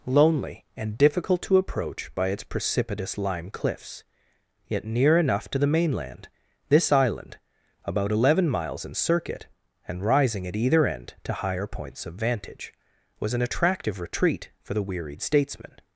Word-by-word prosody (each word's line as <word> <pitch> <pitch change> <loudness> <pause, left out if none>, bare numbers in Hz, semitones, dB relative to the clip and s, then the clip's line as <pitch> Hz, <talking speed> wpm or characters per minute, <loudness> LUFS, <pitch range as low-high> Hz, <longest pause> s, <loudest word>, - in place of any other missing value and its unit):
Lonely 145 +2 +3
and 110 0 -6
difficult 175 +6 +3
to 190 - +5
approach 185 - -3
by 95 0 0
its 100 - -4
precipitous 105 -5 -2
lime 95 -2 -3
cliffs, - - -5 0.6
yet - - -3
near 130 +9 +4
enough 155 -6 +1
to 135 - -1
the 145 - +3
mainland, 145 - -1 0.4
this 150 +3 +5
island, 135 -5 +2 0.5
about 100 0 -1
eleven 150 - +4
miles 85 - -3
in - - -10
circuit 170 0 0 0.4
and 90 +1 -6
rising 115 -5 +2
at 90 - -6
either 130 +8 +4
end - - -7
to - - -2
higher 95 +1 -3
points - - -9
of 85 - -10
vantage, 110 -1 -4 0.5
was 110 +3 -2
an 120 - +1
attractive 120 - 0
retreat 85 - -1
for - - -6
the 105 0 0
wearied 85 -7 -7
statesman. 145 -1 -1
115 Hz, 155 wpm, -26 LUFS, 95-150 Hz, 0.6 s, to